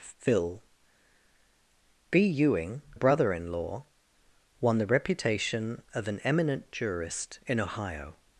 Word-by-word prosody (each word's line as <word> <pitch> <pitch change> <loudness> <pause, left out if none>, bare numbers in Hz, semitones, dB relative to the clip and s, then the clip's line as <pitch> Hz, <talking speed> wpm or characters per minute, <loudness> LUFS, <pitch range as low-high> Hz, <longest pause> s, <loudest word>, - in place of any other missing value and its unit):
Phil. 85 +8 -1 1.5
B. 180 +4 +7
Ewing, 140 - +2
brother 130 -6 +4
in 85 0 -6
law, 85 0 -6 0.7
won 115 -2 +4
the 110 - +2
reputation 115 - 0
of 115 -3 -4
an 105 -2 -3
eminent 145 - 0
jurist 85 -1 -4
in - - +1
Ohio. - - -5
115 Hz, 105 wpm, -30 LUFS, 90-140 Hz, 1.5 s, B